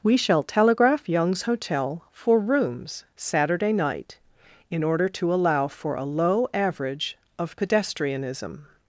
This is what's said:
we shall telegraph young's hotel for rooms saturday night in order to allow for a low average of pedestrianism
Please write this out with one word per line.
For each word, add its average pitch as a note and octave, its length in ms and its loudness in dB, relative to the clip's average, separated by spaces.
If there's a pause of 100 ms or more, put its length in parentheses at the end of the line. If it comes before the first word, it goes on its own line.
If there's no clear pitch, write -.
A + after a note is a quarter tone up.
we A3+ 140 4
shall E3+ 240 2
telegraph A#3 680 4
young's F3 360 0
hotel D#3 680 -4
for A3+ 280 2
rooms G3+ 640 -2 (100)
saturday E3+ 560 0
night D3 460 -2 (540)
in E3 120 -2
order D#3+ 260 2
to F3 220 -2
allow E3 360 2
for C#3+ 280 -6
a C3+ 100 -4
low E3+ 500 0
average D3+ 640 -4 (180)
of E3+ 200 -6
pedestrianism C#3 1080 -4 (220)